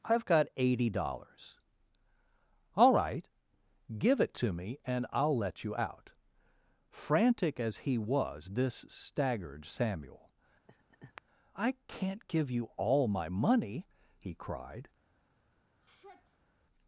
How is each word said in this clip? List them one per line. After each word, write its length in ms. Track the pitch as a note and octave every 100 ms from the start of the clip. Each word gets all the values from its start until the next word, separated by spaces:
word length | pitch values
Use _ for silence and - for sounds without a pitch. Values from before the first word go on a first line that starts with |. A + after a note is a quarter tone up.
"I've 220 | - A3+
got 220 | - E3 D3 -
eighty 320 | B2+ A#2 A#2+
dollars." 680 | F#2+ D2 B1+ - - - - _ _ _ _ _ _ _ _ _ _ _
"All 180 | - B3+
right. 380 | E3 - B2 - _ _ _ _ _ - G#2+
Give 200 | G3 C4
it 140 | F#3
to 160 | - A#2
me 280 | F2 F#2 -
and 220 | - B2+ B2
I'll 240 | A#2+ D3+ C3
let 260 | G2 -
you 120 | G#2+
out." 380 | G#2 G#2+ - - _ _ _ _ _ _ _ _
Frantic 720 | - - D#3 B3 A#3+ E3+ -
as 260 | A2+ -
he 140 | C#3 A#2+
was, 500 | G#2+ C#3 D2 D2 E2+
this 300 | G2+ C3 - -
staggered 760 | - - - C3+ A#2 D#2+ D2
Samuel. 680 | - - A#2 F2+ C#2+ - - _ _ _ - _ _ _ - - _ _ _ -
"I 160 | A3+ C4 -
can't 400 | - F#3+ G3 -
give 240 | D#3+ C#3
you 140 | A#2+ A2+ -
all 300 | F#2+ C#3+ A#2+
my 220 | G2 E2
money," 580 | F#2 D3+ B3 A2 A#2+ - _ _ _
he 160 | F#2+
cried. 540 | E2 - D2 C2 D2 - _ _ _ _ _ _ _ _ _ _ _ G4 F#4 _ _ _ _ _ _